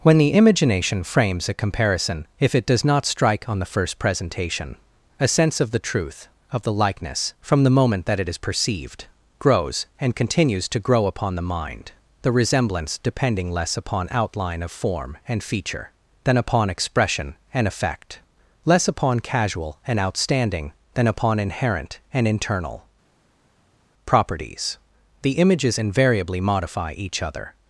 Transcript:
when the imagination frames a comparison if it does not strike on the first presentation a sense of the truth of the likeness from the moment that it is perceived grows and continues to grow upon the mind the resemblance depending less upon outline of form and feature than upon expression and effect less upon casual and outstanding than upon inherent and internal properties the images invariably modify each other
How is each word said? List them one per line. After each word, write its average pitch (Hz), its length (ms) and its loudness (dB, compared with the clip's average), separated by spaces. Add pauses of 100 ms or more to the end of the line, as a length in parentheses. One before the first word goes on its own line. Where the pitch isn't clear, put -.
when 160 140 8
the 151 160 4
imagination 135 680 4
frames 98 440 0
a 104 60 -4
comparison 95 720 0 (140)
if 139 160 2
it 120 100 2
does 123 180 2
not 143 220 2
strike - 420 0
on 104 120 -2
the 92 80 -4
first - 320 -2
presentation 85 760 -4 (420)
a 135 80 2
sense 160 340 2
of 120 80 0
the 113 160 -4
truth - 420 -6 (240)
of 120 120 -4
the 110 100 -2
likeness 101 640 -2
from 139 240 4
the 131 60 6
moment 127 380 4
that 98 120 0
it 90 80 -2
is 85 120 -6
perceived - 680 -6 (320)
grows 90 480 2 (140)
and 127 160 0
continues 117 540 0
to 123 100 -4
grow 113 260 2
upon 95 300 -4
the 87 120 -4
mind 76 440 -6 (320)
the 135 80 2
resemblance 113 680 0
depending 104 540 -2
less 85 260 -2
upon 90 320 -4
outline 92 540 -4
of 85 80 -8
form 80 560 -4
and 110 160 -4
feature - 480 -6 (320)
than 127 120 2
upon 113 360 2
expression 87 640 -2 (180)
and 120 140 0
effect - 540 -6 (440)
less 170 220 4
upon 131 320 0
casual 92 680 -4
and 117 140 0
outstanding 95 760 -2 (220)
than 123 100 2
upon 110 340 2
inherent 101 600 -4 (120)
and 123 160 0
internal 92 600 -2 (1200)
properties 92 720 -2 (420)
the 135 160 0
images 165 400 4
invariably 104 600 0
modify 92 560 -2
each 95 260 -8
other 69 320 -8 (160)